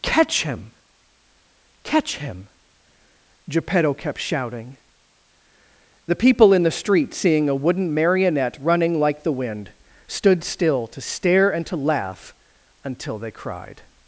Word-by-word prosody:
"Catch 320 0 +2
him! - - -8 1.1
Catch 310 -1 -1
him!" 105 -10 -11 1.0
Geppetto 165 -1 +1
kept 140 - -8
shouting. 125 -3 -5 1.3
the 175 - +1
people 230 -2 +7
in 185 -2 +5
the 165 - +2
street, 210 - 0
seeing 155 -5 +2
a 140 - 0
wooden 170 +4 0
Marionette 160 -5 +1
running 170 +2 +1
like 150 0 0
the 165 - 0
wind, 110 -7 -7 0.4
stood 185 -5 +2
still 145 -12 -1
to 135 - -15
stare 190 +7 +2
and 165 -2 -4
to 175 - -5
laugh 140 -11 -3 0.5
until 125 -5 -8
they 115 0 -9
cried. - - -12
155 Hz, 130 wpm, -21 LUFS, 135-180 Hz, 1.3 s, people